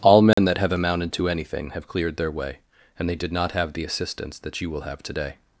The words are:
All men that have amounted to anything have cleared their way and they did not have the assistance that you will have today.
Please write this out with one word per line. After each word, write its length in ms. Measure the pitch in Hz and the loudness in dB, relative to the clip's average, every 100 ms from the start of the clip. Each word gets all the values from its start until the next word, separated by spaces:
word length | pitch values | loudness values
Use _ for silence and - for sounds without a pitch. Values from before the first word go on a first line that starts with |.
All 220 | 98 104 | 8 8
men 220 | 107 104 | 8 6
that 120 | 95 90 | 4 2
have 140 | 95 | 0
amounted 420 | 90 87 87 85 | 0 0 0 -2
to 160 | - 87 | -2 -2
anything 420 | 85 76 71 76 | -2 -4 -8 -8
have 160 | 85 - | -10 -6
cleared 300 | 90 82 78 | -4 -2 -2
their 140 | 80 | -4
way 260 | 76 69 69 _ _ _ - | -4 -8 -10 _ _ _ -6
and 100 | 85 | -4
they 80 | |
did 160 | 85 87 | -2 -4
not 200 | 87 87 | -2 -2
have 200 | 92 82 | -2 -4
the 120 | 78 | -4
assistance 520 | 78 - 87 - 73 - | -6 -6 -6 -8 -10 -10
that 220 | 76 - | -12 -8
you 80 | 87 | -6
will 120 | 76 | -6
have 200 | 69 69 | -8 -12
today. 360 | - 76 71 - _ _ | -8 -6 -6 -10 _ _